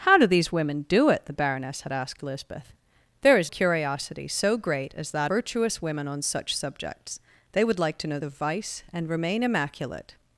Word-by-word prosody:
"How 390 +1 +9
do - - +8
these 180 -5 +3
women 145 -4 -1
do 245 +11 +6
it?" - - +2
the 145 - -9
Baroness 135 -2 -2
had - - -10
asked 135 +1 -5
Lisbeth. 135 -1 -10 0.5
There 275 -1 +9
is 165 -7 0
curiosity 150 -4 -1
so 205 +3 +2
great 150 - -3
as 150 - -7
that 150 +2 -1
virtuous 230 +3 -1
women 150 -3 -4
on 145 +1 -6
such - - -1
subjects; - - -7 0.3
they 200 - +3
would 225 -3 +2
like 160 -2 -1
to - - -5
know 145 -1 -3
of 145 -3 -8
vice 155 +9 -4
and 170 -2 -5
remain 165 +7 -1
immaculate. 190 -13 -3
160 Hz, 190 wpm, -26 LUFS, 145-200 Hz, 0.5 s, How